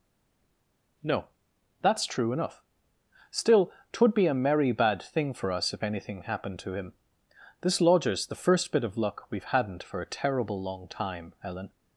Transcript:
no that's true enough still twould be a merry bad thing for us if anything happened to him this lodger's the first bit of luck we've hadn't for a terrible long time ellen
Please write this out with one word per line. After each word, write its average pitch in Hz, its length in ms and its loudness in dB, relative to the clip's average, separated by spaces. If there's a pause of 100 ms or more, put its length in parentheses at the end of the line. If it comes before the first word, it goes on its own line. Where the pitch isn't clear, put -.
(1000)
no 151 260 -2 (520)
that's 214 260 2
true 117 260 0
enough 147 300 -6 (680)
still 208 420 4 (200)
twould 233 220 4
be 196 120 4
a 147 80 2
merry 135 380 2
bad 113 300 2
thing 147 320 -4
for 95 180 -2
us 90 200 -2
if 101 120 -6
anything 104 400 -6
happened 101 360 -6
to 95 140 -6
him 95 200 -8 (680)
this 185 180 0
lodger's 165 460 4
the 110 100 -10
first - 360 2
bit 131 120 0
of 104 140 -4
luck 107 320 -4
we've 101 140 -6
hadn't 101 400 -2
for - 160 -8
a 85 60 -6
terrible 110 560 -2
long 95 260 -8
time 90 460 -8 (100)
ellen 95 260 -8 (260)